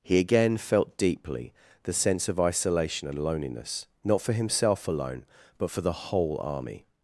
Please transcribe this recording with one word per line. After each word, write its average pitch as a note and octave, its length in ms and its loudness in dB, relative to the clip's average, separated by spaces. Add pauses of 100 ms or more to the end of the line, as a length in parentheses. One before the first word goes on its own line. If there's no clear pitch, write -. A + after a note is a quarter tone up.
He F#2 160 4
again A2+ 380 4
felt - 400 0
deeply D2 560 -2 (300)
the F2+ 100 -6
sense F#2 340 0
of F2+ 120 -2
isolation E2+ 680 0
and C#2+ 120 -6
loneliness, D2 680 -4 (160)
not G2+ 180 4
for B2 120 -2
himself A2 540 0
alone, C2 380 -4 (320)
but F2+ 140 -2
for G2 120 -4
the F2 280 -2
whole E2 300 0
army. C2 460 -8 (180)